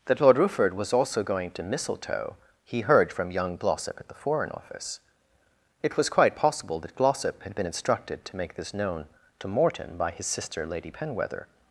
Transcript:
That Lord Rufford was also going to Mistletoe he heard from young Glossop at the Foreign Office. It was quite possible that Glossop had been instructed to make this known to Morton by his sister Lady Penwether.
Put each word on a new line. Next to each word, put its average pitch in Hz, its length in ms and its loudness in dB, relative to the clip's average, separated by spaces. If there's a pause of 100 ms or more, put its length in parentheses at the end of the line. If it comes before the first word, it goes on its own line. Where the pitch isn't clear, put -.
That 127 160 2
Lord 131 160 10
Rufford 127 360 2
was 87 200 -2
also 123 300 2
going 92 280 -2
to - 120 -8
Mistletoe - 720 -4 (300)
he 120 160 -4
heard 104 300 6
from 90 200 -4
young 90 260 -2
Glossop - 420 -2
at - 80 -18
the - 60 -18
Foreign 143 380 -2
Office. - 480 -12 (840)
It - 140 0
was 151 120 0
quite - 280 4
possible 101 420 0
that - 160 -10
Glossop - 480 0
had 98 100 -10
been 98 140 -2
instructed 87 600 -2
to - 120 -10
make 90 180 -6
this 82 200 -8
known 90 300 -2 (340)
to - 80 -10
Morton 98 500 0
by 87 140 0
his - 160 -10
sister - 400 -6
Lady 82 240 -8
Penwether. 120 580 -6 (240)